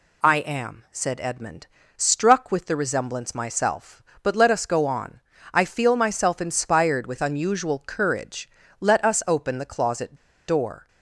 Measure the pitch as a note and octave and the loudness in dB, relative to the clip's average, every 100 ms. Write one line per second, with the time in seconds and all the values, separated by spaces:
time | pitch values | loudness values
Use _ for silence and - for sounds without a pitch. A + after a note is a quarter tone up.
0 | _ _ D#3 D3+ D3+ C#3 A2+ A2 _ - | _ _ 2 4 -2 -6 -8 -12 _ -6
1 | C#3 B2 B2+ B2 A2 D#2+ - _ _ - | -4 -2 -6 -6 -12 -14 -20 _ _ -4
2 | - - A3 B3+ - F3+ - D3+ C3+ C3+ | 0 4 6 6 4 -6 -2 -2 0 -2
3 | B2 B2 A#2+ B2 A#2 - A#2 D2 - - | -2 -8 -8 -8 -6 -2 -2 -2 -12 -20
4 | _ - G3+ G3+ A#3 G#3+ - E3 C#3+ B2 | _ -4 -4 4 4 4 0 0 0 -2
5 | G2+ - _ _ - E3+ F#3 - A#3 A#3+ | -8 -16 _ _ -2 0 0 2 2 2
6 | A3 - F#3 E3+ E3+ - - D#3+ E3 C3+ | 0 0 0 0 -4 -4 0 2 2 0
7 | A#2+ B2+ C#3+ D3 F3 G3 E3 C#3 - - | -4 -4 -4 -2 -2 -4 -4 -4 -6 -4
8 | G3 G#2+ - - - _ _ _ G3 A3 | -2 -2 -6 -14 -16 _ _ _ 2 2
9 | A3 G#3+ - D#3 C3+ B2+ C#3 - A#2+ A#2+ | 2 0 -2 -2 -2 -8 -8 -2 -2 -2
10 | - - _ _ - D#3+ A2+ - _ _ | -10 -12 _ _ -2 -2 -2 -10 _ _